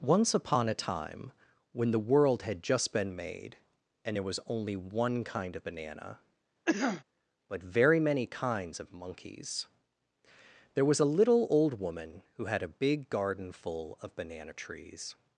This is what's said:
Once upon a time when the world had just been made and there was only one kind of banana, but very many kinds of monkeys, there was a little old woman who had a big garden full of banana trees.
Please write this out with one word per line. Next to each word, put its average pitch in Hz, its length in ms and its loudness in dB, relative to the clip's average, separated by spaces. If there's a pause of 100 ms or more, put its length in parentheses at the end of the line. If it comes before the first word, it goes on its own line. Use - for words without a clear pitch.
Once 185 320 4
upon 127 340 2
a 110 60 0
time 82 580 -6 (420)
when 117 180 2
the 110 180 2
world 139 320 6
had 101 220 -6
just - 280 0
been 98 240 -2
made 90 400 -10 (480)
and 107 140 -2
there 98 80 0
was 95 240 -4
only 107 300 -2
one 113 480 -2
kind 92 320 -6
of 92 80 -10
banana, 85 560 -10 (1300)
but 92 160 -8
very 127 380 6
many 143 240 2
kinds 101 520 -4
of 82 140 -12
monkeys, 90 760 -10 (1080)
there 135 100 4
was 143 160 4
a 147 160 4
little 233 340 6
old 151 300 4
woman 85 420 -8 (160)
who 117 80 -6
had 95 180 -2
a 82 120 -10
big 143 360 -2
garden 98 400 -2
full 82 500 -8
of - 140 -14
banana 80 360 -10
trees. 82 640 -14 (240)